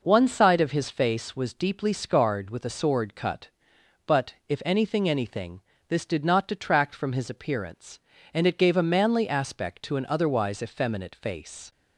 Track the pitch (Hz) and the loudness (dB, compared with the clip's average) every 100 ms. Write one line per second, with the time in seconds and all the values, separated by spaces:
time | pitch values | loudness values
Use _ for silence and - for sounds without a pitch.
0 | 165 220 254 - 202 175 151 147 131 - | 6 4 4 6 4 6 2 0 -4 0
1 | 123 113 - - 127 - 185 202 214 202 | 0 0 -6 -6 -8 -2 -4 -2 -4 -4
2 | - 156 113 101 98 117 120 - 156 131 | 0 2 2 0 -6 -8 -8 -2 0 0
3 | 107 - 110 - - _ _ _ _ _ | -2 -4 -6 -6 -12 _ _ _ _ _
4 | - 147 - _ _ 143 - 196 214 214 | 0 2 0 _ _ -4 0 0 0 0
5 | 190 143 117 107 87 90 _ _ _ 165 | 0 0 -2 -6 -8 -12 _ _ _ -4
6 | - 160 156 185 - 214 - 156 143 - | -2 -2 2 0 0 -10 0 2 2 -4
7 | 135 127 120 - - 131 90 - - - | -4 -4 -6 -10 -6 -6 -6 -12 -20 -20
8 | _ _ - 160 180 165 180 175 170 180 | _ _ -8 0 0 4 2 4 2 2
9 | 214 233 220 143 135 - 90 - - 139 | 2 0 0 -2 -4 -6 -8 -8 -6 -4
10 | 131 156 160 127 101 104 113 - 123 104 | -2 -2 0 2 0 -4 -10 -4 -2 -2
11 | 90 - 113 85 - - - _ _ | -8 -8 -8 -8 -12 -18 -20 _ _